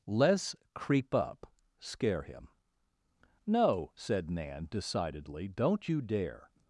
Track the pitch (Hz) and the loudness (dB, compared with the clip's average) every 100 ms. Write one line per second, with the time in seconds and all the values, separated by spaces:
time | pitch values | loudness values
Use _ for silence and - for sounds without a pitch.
0 | - 107 151 190 - - _ - - 139 | -2 4 6 4 0 -12 _ -12 2 2
1 | 131 127 80 - - _ _ _ - - | 4 0 0 -6 -20 _ _ _ -16 -2
2 | 113 87 71 67 - _ _ _ _ _ | 0 0 -4 -16 -18 _ _ _ _ _
3 | _ _ _ _ - 226 214 95 73 - | _ _ _ _ 0 4 6 4 -2 -10
4 | - 101 82 85 73 69 82 107 - 104 | 0 0 0 -4 -4 -8 -4 -4 -2 -2
5 | 82 73 71 73 98 92 131 208 - 156 | -2 -6 -10 -8 -8 -2 0 0 0 -2
6 | 110 107 82 57 - _ | 0 0 0 -6 -20 _